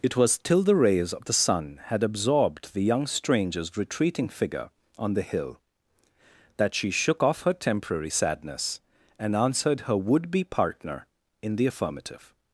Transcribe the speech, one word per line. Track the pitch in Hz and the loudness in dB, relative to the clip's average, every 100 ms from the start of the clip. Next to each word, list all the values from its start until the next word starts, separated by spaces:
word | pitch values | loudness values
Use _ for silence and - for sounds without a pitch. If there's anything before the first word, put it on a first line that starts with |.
It | 131 | 0
was | 127 120 - | 4 4 2
till | - 175 | 2 2
the | 196 | 4
rays | 196 113 92 87 | 6 6 4 0
of | - | -6
the | - | -2
sun | - - 90 76 71 | 0 2 0 -2 -14
had | - 110 | -4 0
absorbed | 107 104 107 143 101 76 - | 0 0 2 4 2 0 -8
the | 101 | -2
young | 104 120 | 0 0
stranger's | 143 - - 120 92 85 85 - | -2 -4 0 2 2 -4 -6 -6
retreating | 98 - 165 170 110 | -6 -2 -2 0 -6
figure | - 90 76 58 _ _ - | -4 -4 -4 -10 _ _ -6
on | 107 | -2
the | 101 | -2
hill | 90 92 67 60 _ _ _ _ _ _ _ _ _ - | -2 -4 -4 -12 _ _ _ _ _ _ _ _ _ 0
that | 104 | 0
she | - 101 | 0 -2
shook | 92 - 160 | 0 0 2
off | 131 160 | 2 2
her | 175 | -2
temporary | 180 - 104 - 82 78 | 0 -2 -2 -2 -4 -2
sadness | - 85 76 76 67 - - _ _ _ - | 0 0 -2 -8 -8 -8 -8 _ _ _ -8
and | 107 | -2
answered | 104 127 135 151 139 | 2 2 2 0 -2
her | - | 0
would | 104 98 151 170 | 0 2 0 2
be | 185 | -2
partner | 180 - 87 - 82 69 - _ _ _ | -2 0 0 -2 -10 -10 -14 _ _ _
in | 110 | -6
the | 107 127 | 0 0
affirmative. | - 87 71 - - - _ _ | 0 -6 -6 -14 -18 -20 _ _